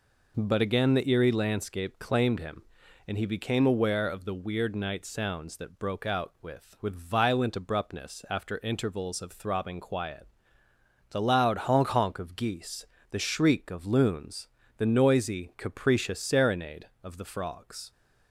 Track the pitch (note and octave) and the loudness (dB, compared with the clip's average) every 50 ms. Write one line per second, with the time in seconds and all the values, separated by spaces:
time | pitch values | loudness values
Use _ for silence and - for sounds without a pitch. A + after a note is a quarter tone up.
0 | _ _ _ _ _ _ _ A#2 G#2+ G2+ A2 G#2+ A2+ G#2 A#2 B2 B2+ C3 C3 - | _ _ _ _ _ _ _ -4 0 0 2 2 2 2 2 2 4 4 4 4
1 | - C#3 B2+ B2 B2 B2 A2+ A2 G#2+ G#2+ G#2+ G2+ - - - G2 F#2+ F#2 _ _ | 4 4 4 6 6 4 4 2 0 0 0 -2 -4 -6 -4 -4 -4 -4 _ _
2 | - - - A#2+ A#2+ B2 A#2 F#2 E2+ D#2 D#2 E2 _ - _ _ _ - - _ | -4 0 2 2 4 2 2 -2 -4 -10 -12 -14 _ -20 _ _ _ -20 -20 _
3 | _ - G#2 G#2 A2 G2 A2 G#2 - - B2 B2+ C3+ C3 B2+ A2 A2+ G#2+ G#2 G#2 | _ -6 -4 -4 -2 -2 -4 -6 -4 -2 2 4 4 4 4 4 2 2 2 0
4 | G#2+ F#2+ E2 F#2+ F#2 G2+ F#2+ F2+ F2+ G#2+ G#2 A2 A2+ A2+ G2+ G#2 G2+ G2 G2 F#2 | 0 -2 -4 -6 -6 -8 -8 -6 -6 -4 -2 -2 -2 -2 -2 -2 -4 -2 -4 -6
5 | - - - - A2 G2+ F#2 D#2+ D#2 E2 - - - - F2 _ - G2 F#2+ - | -8 -10 -6 -4 -4 -4 -4 -6 -8 -12 -12 -12 -12 -14 -10 _ -6 -6 -4 -4
6 | - G#2+ G2+ F#2 E2+ - _ _ - E2+ C#2+ C2 _ - - _ - G#2 F#2 F2 | -4 -2 -2 -2 -4 -6 _ _ -14 -14 -14 -14 _ -20 -16 _ -6 -6 -6 -6
7 | E2+ E2+ G#2+ A2 A2+ B2 B2+ B2+ B2 A#2 - F#2+ F2+ - G#2+ G#2 G2+ _ - D2+ | -8 -2 2 2 4 4 4 2 0 0 -2 -6 -4 -2 -2 -2 -2 _ -10 -12
8 | C2+ - - - - - G2 F#2+ - - G2+ - - A2 A2+ G#2 - G#2+ F#2 G2+ | -12 -12 -16 -18 -8 -6 -6 -6 -4 -6 -8 -6 -4 -4 -4 -2 -4 -4 -4 -4
9 | F#2 F#2 F2+ - F#2+ F2 - - - G#2 G2 F#2 F#2 F#2 F2+ F2 D#2+ - G2 F2+ | -6 -4 -6 -8 -10 -12 -14 -10 -4 -2 -2 -2 -2 -4 -8 -10 -8 -6 -6 -6
10 | F2 D#2+ C#2+ - - - _ _ _ _ _ _ _ _ _ _ _ _ _ _ | -6 -6 -8 -12 -18 -20 _ _ _ _ _ _ _ _ _ _ _ _ _ _
11 | _ _ - G#2 G#2 B2 C3 B2+ B2 A#2 G#2+ G2 - - B2+ C3+ C#3 - A2+ B2 | _ _ -4 -2 2 4 4 4 4 2 0 0 2 4 4 4 4 4 2 2
12 | G#2+ F#2+ F2+ - F2+ E2 F2+ - A#2+ A2+ F#2+ E2+ - - - - - _ _ _ | 2 2 -2 -8 -10 -10 -6 -4 -4 -4 -4 -6 -10 -12 -14 -14 -14 _ _ _
13 | _ _ - G2+ - - - - D#3 D#3+ C3 - _ - F#2 F2 F2 G2 A2+ C3+ | _ _ -6 -4 -4 -4 0 4 6 6 4 4 _ -10 -12 -8 -2 2 4 6
14 | C3+ A2 F2 D2+ C#2+ F2 - - - _ _ _ _ _ _ _ A2 A2 A2+ B2 | 6 4 2 0 -8 -12 -14 -16 -16 _ _ _ _ _ _ _ 0 2 4 6
15 | C3 C3+ C3+ C3 A2+ A2 G2+ F2+ F2 D#2+ _ - - F#2+ - - - C3+ B2+ A2+ | 6 6 6 4 2 -2 -6 -6 -8 -10 _ -10 -10 -10 -10 0 4 4 4 4
16 | - - F#2 - - - - C3+ C3+ A#2+ G2 F2 E2 D2+ D2+ D#2+ - _ _ _ | 2 -4 -6 -6 -2 0 4 4 4 4 2 0 -6 -10 -12 -16 -18 _ _ _
17 | - F#2 F2 F2 F#2+ - - G2+ F#2 E2 C2 F#2+ - _ - - - - _ _ | -16 -14 -12 -12 -12 -10 -6 -6 -6 -6 -8 -10 -18 _ -16 -16 -16 -16 _ _
18 | _ _ _ _ _ _ | _ _ _ _ _ _